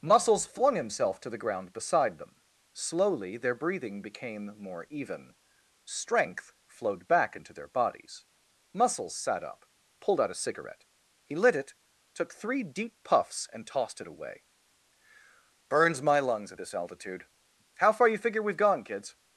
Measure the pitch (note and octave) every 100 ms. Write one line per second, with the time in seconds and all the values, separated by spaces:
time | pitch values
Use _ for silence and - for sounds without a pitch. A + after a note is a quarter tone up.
0 | D3+ A3 A#3 G#3 - - C4+ G#3+ A2+ -
1 | A2 - B2+ G#2+ A2+ F#2+ F#2 A2+ - E3+
2 | B2 D#2+ E2 _ _ _ _ - - E3
3 | G3+ D3+ F#2 A#2 B2+ A#2+ D#3+ F#3+ A#2+ G2+
4 | G#2 - B2 G#2+ G#2 G#2 G2 F2 - D3
5 | A#2 D#2+ B1+ _ _ _ _ _ - -
6 | - A3+ F2 F#2 - _ _ - A2+ F#2
7 | F#2 E3 B2 - D#2 D#2+ D2 B2+ A2+ -
8 | - - _ _ _ _ _ F#3 A#3+ -
9 | F2+ - - F#2+ C#2 - _ _ _ _
10 | - E3+ G#2+ F2+ E2+ - A#1 - _ _
11 | _ _ _ D3 A#3+ D3+ C3 _ _ _
12 | _ - F3 - G#3+ C4+ F#3+ F#3+ A3+ _
13 | - C#3+ - - - A2+ A2 C#3 A2+ -
14 | F2 D2+ C2+ - _ _ _ _ _ _
15 | _ - - _ _ _ _ D3+ E3 C#3+
16 | D3 C#3+ C3 A2 G2+ F#2 F2+ F#2+ F2 F2
17 | G2+ F#2 - _ _ _ _ - G3+ G#3+
18 | A#3+ G#3+ A#3 A3 G#3 D#3+ G#3 D#3+ G2 G2+
19 | - - _